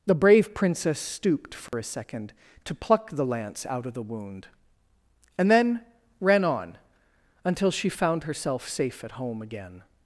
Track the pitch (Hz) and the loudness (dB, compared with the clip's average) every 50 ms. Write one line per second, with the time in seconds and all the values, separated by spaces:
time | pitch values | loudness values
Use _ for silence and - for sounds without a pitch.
0 | _ - 185 147 190 202 208 226 196 - - - 202 180 170 - - 170 151 - | _ 2 2 6 8 8 8 8 8 2 -2 0 0 0 0 0 0 -2 -2 -2
1 | - - - - - 202 156 - - - - - - - - 117 110 - - 127 | -6 -10 -10 -2 0 0 0 0 -2 -12 -16 -16 -12 -8 -8 -8 -8 -8 -10 -10
2 | 107 - - 113 107 104 - _ _ - _ - _ - 170 - - - 220 214 | -10 -10 -10 -10 -10 -12 -16 _ _ -20 _ -18 _ -10 -10 -10 2 2 2 2
3 | 220 - 160 139 139 127 123 117 107 104 - - - - 131 123 120 127 117 123 | 2 -6 -4 -2 0 0 -2 -2 -4 -8 -10 -10 -8 -6 -6 -6 -6 -8 -10 -10
4 | 113 107 117 110 104 98 98 95 - - _ _ _ _ _ _ _ _ _ _ | -10 -8 -8 -10 -10 -10 -12 -14 -16 -18 _ _ _ _ _ _ _ _ _ _
5 | _ _ _ _ _ _ _ - 180 202 220 233 240 240 240 233 - - _ _ | _ _ _ _ _ _ _ 0 4 6 6 6 6 2 0 -4 -6 -14 _ _
6 | _ _ _ _ 190 190 202 202 190 170 135 107 90 85 - - _ _ _ _ | _ _ _ _ 4 4 4 6 4 2 0 -2 -6 -10 -16 -20 _ _ _ _
7 | _ _ _ _ _ _ _ _ _ 180 180 - 196 190 175 - - 190 - - | _ _ _ _ _ _ _ _ _ -2 0 2 2 0 2 2 -2 -2 0 0
8 | 190 165 165 165 147 156 143 - - 151 131 123 - - - - 143 127 - - | 0 0 0 -2 -4 -6 -8 -6 -4 -4 -4 -4 -6 -8 -4 -2 -2 -2 -4 -8
9 | - 110 - 127 131 120 113 110 110 107 113 104 95 90 90 90 92 _ _ _ | -14 -14 -10 -8 -8 -6 -6 -8 -10 -12 -12 -14 -14 -14 -18 -20 -20 _ _ _
10 | _ | _